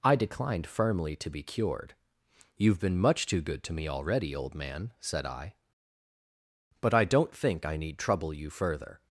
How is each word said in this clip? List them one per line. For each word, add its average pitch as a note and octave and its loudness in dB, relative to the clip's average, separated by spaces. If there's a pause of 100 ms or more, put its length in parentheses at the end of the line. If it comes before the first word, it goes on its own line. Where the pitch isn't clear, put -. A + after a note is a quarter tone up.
I C#3 8
declined A2+ -2
firmly F2+ 0
to - -8
be D2 -8
cured. - -4 (640)
"You've G#2 6
been F#2 2
much A2+ 2
too F2+ 0
good D2 -6
to - -6
me D#2+ -4
already, D2 -2
old C2+ -6
man," D2 -8
said C#2 -4
I; C2 -8 (1300)
"but A#2 4
I A2+ 6
don't C#3 4
think F2 -2
I D#2 -2
need D#2 -6
trouble D#2+ 0
you D2+ -8
further." D#2 -6 (160)